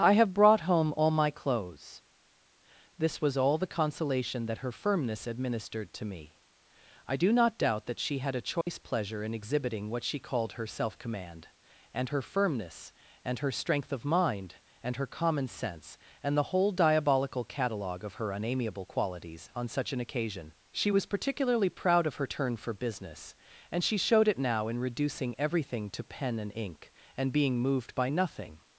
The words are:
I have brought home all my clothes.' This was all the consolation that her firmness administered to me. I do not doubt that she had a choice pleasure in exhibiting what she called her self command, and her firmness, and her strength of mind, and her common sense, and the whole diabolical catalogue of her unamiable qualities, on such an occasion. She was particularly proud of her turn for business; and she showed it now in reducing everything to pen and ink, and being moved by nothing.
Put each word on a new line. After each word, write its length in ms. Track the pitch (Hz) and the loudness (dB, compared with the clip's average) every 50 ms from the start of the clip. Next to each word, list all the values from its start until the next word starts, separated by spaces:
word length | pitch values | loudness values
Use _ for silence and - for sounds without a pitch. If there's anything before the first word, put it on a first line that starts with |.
I 120 | 170 185 202 | 8 8 8
have 200 | 214 233 196 180 | 8 6 6 6
brought 280 | 202 208 208 220 214 | 8 8 8 8 6
home 340 | 156 175 180 165 156 156 - | 4 4 4 4 4 2 2
all 140 | - 156 160 | 4 4 4
my 180 | 160 156 151 151 | 6 4 2 2
clothes.' 720 | - - - 143 123 113 95 90 82 - - - - - _ _ _ _ _ _ _ _ _ _ _ _ _ _ - - - _ _ | 0 -2 0 0 0 0 0 -4 -10 -14 -18 -20 -20 -20 _ _ _ _ _ _ _ _ _ _ _ _ _ _ -20 -20 -20 _ _
This 240 | - 160 160 - - | -2 -2 -2 0 0
was 160 | 160 147 127 | 0 0 2
all 220 | 139 131 139 151 160 | 4 4 4 4 2
the 80 | 180 | -2
consolation 800 | - - - 156 151 - - 160 143 135 127 123 - - 120 117 | -4 0 0 0 0 0 -2 -2 0 0 0 -2 -2 -4 -4 -2
that 180 | 110 113 - - | -4 -4 -4 -4
her 60 | 127 | -6
firmness 560 | 117 - - 208 202 180 139 117 110 - - | -6 -2 0 0 0 2 0 -2 -4 -4 -6
administered 680 | 120 117 120 131 127 120 113 - - - 110 104 87 - | -6 -4 -4 -2 -2 -2 -4 -6 -6 -6 -8 -8 -8 -8
to 120 | - 113 | -8 -8
me. 340 | 104 95 82 76 78 _ _ _ _ _ _ _ _ _ - - - - - - | -8 -8 -8 -12 -16 _ _ _ _ _ _ _ _ _ -20 -20 -20 -20 -20 -8
I 80 | - 139 | -6 -2
do 160 | 135 165 202 | 2 2 4
not 280 | 233 240 233 233 220 - | 6 6 4 2 2 2
doubt 260 | 160 127 110 107 - | 2 2 2 0 -2
that 140 | - 120 - | -6 -6 -6
she 180 | - - 147 | -4 -4 -4
had 180 | 131 131 143 127 | -2 -2 -2 -4
a 60 | 123 | -2
choice 380 | - - - 170 - 175 - - | -4 -2 -4 -2 -4 -4 -6 -10
pleasure 440 | _ - 131 113 104 98 110 104 107 | _ -2 -2 -2 -2 -2 -4 -4 -4
in 120 | 110 113 | -4 -4
exhibiting 560 | 110 104 107 139 147 131 123 113 104 101 107 | -6 -4 -2 -2 0 0 0 -4 -4 -4 -4
what 120 | 113 120 - | -6 -4 -4
she 140 | - - | -4 -6
called 360 | 139 - - - 120 113 110 - | -6 -6 -2 0 0 0 -2 -4
her 120 | - 113 | -6 -8
self 320 | 107 - - 135 135 - | -8 -4 -4 -4 -4 -4
command, 520 | _ - 117 110 98 92 85 85 82 82 - _ _ _ - - - - _ - | _ -6 -6 -6 -6 -6 -10 -12 -14 -16 -18 _ _ _ -20 -20 -20 -20 _ -4
and 160 | - 127 123 | -4 -4 -2
her 140 | 147 139 127 | -2 -4 -4
firmness, 680 | - - 196 202 185 147 117 95 82 - - - - _ _ - - - _ _ | -2 0 0 0 2 0 -2 -4 -6 -10 -16 -18 -18 _ _ -20 -20 -20 _ _
and 160 | 123 127 123 | -6 -4 0
her 120 | 143 139 | -2 -2
strength 420 | 127 - - - 156 143 139 - 143 | -2 -2 0 0 0 0 0 -4 -6
of 100 | 120 - | -4 0
mind, 520 | 143 160 180 180 143 110 98 95 90 - - _ _ _ _ | 2 2 4 2 2 0 -2 -6 -10 -12 -18 _ _ _ _
and 140 | - 123 123 | -6 -6 -4
her 100 | - 139 | -4 -6
common 420 | - - - 170 165 156 147 135 | -6 -4 0 0 0 2 0 -2
sense, 520 | 123 - - - 101 85 80 - - - _ - - - - - | -4 -6 -6 -6 -6 -6 -10 -14 -18 -20 _ -20 -20 -20 -6 -2
and 120 | 143 147 | 0 2
the 140 | 147 143 - | 2 0 2
whole 220 | - 185 190 208 | 2 2 2 2
diabolical 720 | 190 175 170 156 156 156 147 147 135 135 139 131 - 127 117 | 4 4 4 6 6 4 4 4 4 4 2 0 -2 -4 -4
catalogue 600 | - - - 131 120 113 101 101 92 90 90 101 | -4 -2 0 0 0 0 -2 -2 -4 -4 -4 -6
of 120 | 104 - | -8 -4
her 160 | - 113 104 | -2 -2 -2
unamiable 560 | 98 101 104 117 131 131 120 110 92 101 92 | -2 -2 -2 -2 0 0 -2 -2 -4 -6 -10
qualities, 640 | - - 127 107 95 90 87 87 85 82 80 - - - | -4 -2 -2 -2 -2 -4 -8 -8 -10 -12 -12 -14 -10 -8
on 140 | 123 120 | -6 -6
such 240 | 117 - 139 123 - | -2 -2 -4 -2 -2
an 80 | 143 123 | -4 -4
occasion. 540 | 120 - - 123 113 110 92 95 78 78 - _ _ _ | -4 -4 -2 -4 -2 -2 -4 -8 -10 -12 -16 _ _ _
She 200 | - - - 208 | -6 -2 0 2
was 140 | 202 196 - | 2 2 2
particularly 640 | - - 196 - 277 269 - 277 247 247 233 208 180 | 0 -4 -2 -2 -4 -2 0 0 2 2 2 2 0
proud 380 | - - - 185 175 175 165 | -2 0 2 4 4 4 4
of 80 | 151 - | 2 0
her 120 | - 143 | -2 -4
turn 320 | - - - 139 123 120 | -4 -2 -2 0 0 -2
for 180 | 113 - 123 107 | -2 -4 -6 -4
business; 600 | - 127 120 107 - 101 82 78 - - - - _ - - - - - - | -2 -4 -4 -4 -4 -10 -10 -10 -12 -16 -18 -18 _ -20 -20 -20 -20 -12 -4
and 120 | - 175 | -4 -2
she 140 | 170 - 220 | 0 0 0
showed 320 | 196 - - 226 220 220 208 | 0 2 4 6 6 6 4
it 80 | 190 | 4
now 320 | - 135 127 117 110 107 110 | 2 2 2 2 2 0 0
in 100 | 117 120 | -2 -2
reducing 560 | 123 127 120 147 147 147 - - 135 123 117 - | -2 -2 0 0 -2 -2 -2 -2 -4 -4 -2 -2
everything 500 | 147 147 165 170 139 - - 113 104 101 | -2 0 0 0 -2 -2 -4 -4 -4 -4
to 140 | - - | -6 -8
pen 360 | - _ - - 143 127 117 110 | -10 _ -8 -4 -4 -2 -2 -2
and 160 | 104 104 - | -4 -4 -4
ink, 380 | 113 110 95 80 - - - _ - - - - | -4 -6 -6 -8 -12 -18 -20 _ -20 -20 -14 -6
and 160 | - 131 135 | -4 -2 0
being 280 | 127 151 143 135 127 120 | 2 2 2 2 2 2
moved 340 | 123 135 139 131 - - - | 2 2 2 0 -2 -4 -2
by 160 | 135 127 131 | -2 0 0
nothing. 500 | 143 170 185 - - - 95 - 78 78 _ _ _ | 2 0 0 -2 -4 -10 -12 -12 -14 -20 _ _ _